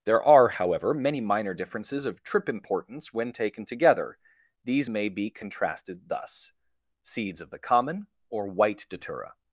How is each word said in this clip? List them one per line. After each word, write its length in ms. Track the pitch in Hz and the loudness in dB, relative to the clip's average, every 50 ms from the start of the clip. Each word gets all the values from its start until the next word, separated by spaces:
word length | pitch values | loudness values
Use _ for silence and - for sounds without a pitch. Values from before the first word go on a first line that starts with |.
| _ | _
There 180 | 104 113 - - | 4 2 4 8
are 240 | 147 151 135 123 | 10 10 10 10
however, 460 | 110 - - 90 90 85 80 - 107 147 | 8 4 0 0 0 0 2 2 0 0
many 280 | 151 127 143 151 139 | 2 0 -2 -2 -2
minor 320 | 113 101 101 107 107 98 92 | 0 0 0 0 0 -4 -4
differences 520 | 85 92 - - 110 104 - 139 139 139 | -6 -6 -8 -8 -10 -8 -6 -6 -4 -4
of 180 | 120 90 - _ | -6 -8 -8 _
trip 260 | - - 208 - - | -2 -2 0 0 0
importance 640 | 117 101 - - 98 90 - _ 117 151 - - - | -6 -8 -4 -4 -4 -4 -4 _ -14 -14 -14 -6 -4
when 180 | 113 117 123 | -4 -4 -4
taken 340 | 117 - 113 104 - 117 107 | -4 -4 -4 -4 -4 -8 -10
together; 520 | - 123 120 165 160 131 - 73 60 - _ _ _ _ _ _ _ _ _ _ | -10 -2 4 4 4 6 4 -2 -8 -10 _ _ _ _ _ _ _ _ _ _
these 260 | 123 127 139 139 | -2 -2 -2 -2
may 220 | 120 110 107 104 107 | -2 -4 -2 -2 -2
be 200 | 92 101 101 107 | -2 -4 -6 -6
contrasted 800 | _ - 110 101 - - - 82 80 - _ - 90 90 _ | _ -10 -14 -12 -4 -4 -4 -4 -4 -8 _ -14 -16 -16 _
thus», 460 | - - 64 - - - - - - _ _ _ _ _ _ _ _ _ _ _ | -8 -8 -8 -8 -10 -12 -12 -12 -14 _ _ _ _ _ _ _ _ _ _ _
Seeds 380 | - - 123 107 98 87 82 | -10 -8 -6 -6 -6 -8 -10
of 80 | 82 - | -14 -16
the 100 | - - | -16 -16
Common 480 | - - 123 123 123 143 170 202 208 _ _ _ _ _ | 0 2 2 2 2 0 -6 -10 -12 _ _ _ _ _
or 180 | 120 107 101 | -8 -6 -6
White 400 | 98 92 92 104 107 104 - - _ | -6 2 4 4 4 4 -4 -12 _
Datura. 440 | 95 85 - - 78 60 50 - - _ _ _ | -14 -14 -12 -12 -10 -12 -12 -14 -18 _ _ _